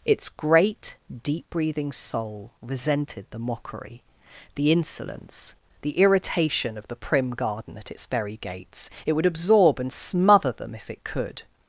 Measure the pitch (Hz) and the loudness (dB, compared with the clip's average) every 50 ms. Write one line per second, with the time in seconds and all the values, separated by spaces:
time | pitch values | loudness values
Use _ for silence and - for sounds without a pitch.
0 | _ - 139 - - - _ - - 151 160 165 180 220 214 _ - - - _ | _ 0 0 2 2 -2 _ -2 2 4 4 6 4 4 0 _ -4 -4 -4 _
1 | _ _ 135 120 _ 147 147 165 - _ - 170 156 156 151 156 147 143 - - | _ _ -16 -6 _ -2 -2 -2 -6 _ -4 -2 -2 -2 -2 -4 -4 0 0 0
2 | - - - 117 113 110 107 104 101 117 _ _ - 117 135 127 - 151 147 143 | 0 0 -2 -2 -4 -6 -10 -12 -14 -16 _ _ -8 -6 -2 0 2 2 2 0
3 | 147 - - 104 104 _ - 113 117 120 117 - _ - - - - 120 120 120 | 0 -4 -6 -8 -12 _ -10 -8 -4 -4 -6 -6 _ -12 -12 -12 -12 -14 -16 -20
4 | _ _ _ _ _ - - - - - _ - 143 147 160 175 160 - - - | _ _ _ _ _ -20 -20 -20 -20 -14 _ 0 2 4 4 4 4 2 0 -2
5 | - - - - - - - - - - - _ _ _ _ _ - 147 - - | -4 -8 -10 -12 -8 -6 -4 -4 -4 -6 -8 _ _ _ _ _ -8 -4 2 4
6 | 190 196 196 185 - - - 180 165 151 - - - 117 107 107 - - 120 _ | 4 4 4 4 2 0 0 2 0 0 0 -2 -4 -4 -6 -8 -10 -10 -12 _
7 | - - 160 139 127 127 123 - 127 110 104 110 - - - 107 - - - - | -4 0 0 0 0 0 -4 -4 -4 -4 -4 -6 -8 -12 -14 -12 -12 -10 -8 -8
8 | - _ 131 117 107 104 107 110 - 101 92 92 - _ - - - - - - | -6 _ -4 -4 -4 -4 -8 -8 -8 -8 -8 -10 -12 _ -2 -2 -2 -2 -4 -6
9 | - - 156 156 160 180 165 160 170 185 220 214 190 156 123 - 127 127 - - | -4 -2 0 2 0 0 -2 -2 2 4 6 8 8 6 4 2 -4 -4 0 2
10 | - - - 175 180 202 208 196 - 131 113 - 110 113 110 107 - - - _ | 2 4 4 4 6 6 6 6 6 0 -4 -4 -10 -10 -10 -12 -10 -12 -14 _
11 | _ - - 135 113 - - - - _ _ _ _ | _ -6 -4 -4 -4 -4 -8 -14 -16 _ _ _ _